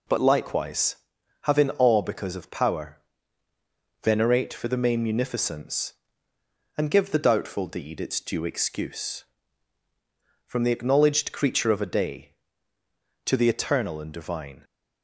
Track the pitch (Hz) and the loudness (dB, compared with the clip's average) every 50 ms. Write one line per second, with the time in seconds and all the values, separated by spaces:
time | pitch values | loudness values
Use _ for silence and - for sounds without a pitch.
0 | _ _ 131 - 123 135 139 135 - - - 80 76 73 76 - - - - _ | _ _ 0 4 4 4 4 4 0 -2 -4 -4 -4 -4 -4 -4 -4 -4 -4 _
1 | _ _ _ _ _ _ _ _ - - 139 143 147 135 - - 127 123 113 104 | _ _ _ _ _ _ _ _ -2 2 4 4 4 2 4 4 4 6 6 4
2 | 92 98 98 - 104 95 85 90 82 _ - - 127 113 92 78 76 73 76 _ | 2 -2 -6 -4 -6 -6 -6 -6 -10 _ -4 0 0 0 0 -2 -6 -10 -14 _
3 | _ _ _ _ _ _ _ _ _ _ _ _ _ _ _ _ _ _ _ _ | _ _ _ _ _ _ _ _ _ _ _ _ _ _ _ _ _ _ _ _
4 | - 113 110 104 113 117 123 127 127 - - - - 117 123 123 123 120 120 117 | 0 2 2 4 4 4 4 2 2 -2 -8 -6 -4 -4 -2 0 0 0 0 0
5 | 117 110 110 117 127 - - 110 - - 80 76 - - - - - - _ _ | 0 0 0 -2 -2 -2 -2 -4 -4 -4 -6 -8 -10 -8 -8 -8 -8 -8 _ _
6 | _ _ _ _ _ _ _ _ _ _ _ _ _ _ _ - 151 147 151 202 | _ _ _ _ _ _ _ _ _ _ _ _ _ _ _ -4 -2 2 2 2
7 | 190 - - 156 - 123 113 104 - - - 101 92 85 - 92 71 78 78 76 | 2 2 -2 2 4 4 4 4 0 -4 -4 -4 -4 -4 -6 -8 -8 -8 -8 -8
8 | 90 - - - _ - 98 82 80 85 - - - - - - 92 73 - - | -6 -6 -6 -8 _ -4 -4 -2 -2 -2 -2 -4 -6 -4 -2 -4 -6 -6 -6 -8
9 | - - - - - _ _ _ _ _ _ _ _ _ _ _ _ _ _ _ | -10 -10 -10 -12 -16 _ _ _ _ _ _ _ _ _ _ _ _ _ _ _
10 | _ _ _ _ _ _ _ _ _ _ - 123 120 123 120 117 117 123 135 143 | _ _ _ _ _ _ _ _ _ _ -2 0 2 0 0 0 2 2 4 6
11 | 151 151 143 - - - - - - 131 - - - 113 107 95 104 92 - 104 | 6 4 2 0 -4 -4 -2 0 0 0 0 0 2 2 2 2 0 0 0 0
12 | 92 78 69 67 69 _ _ _ _ _ _ _ _ _ _ _ _ _ _ _ | 0 0 -4 -10 -14 _ _ _ _ _ _ _ _ _ _ _ _ _ _ _
13 | _ _ _ _ _ - 131 113 120 117 113 - - - 151 131 110 92 78 78 | _ _ _ _ _ -2 2 4 4 2 2 0 0 0 0 0 0 -2 -6 -6
14 | 78 80 73 82 80 - 85 80 76 71 67 69 - _ _ _ _ _ _ _ | -8 -8 -10 -10 -6 -6 -6 -6 -6 -10 -14 -18 -20 _ _ _ _ _ _ _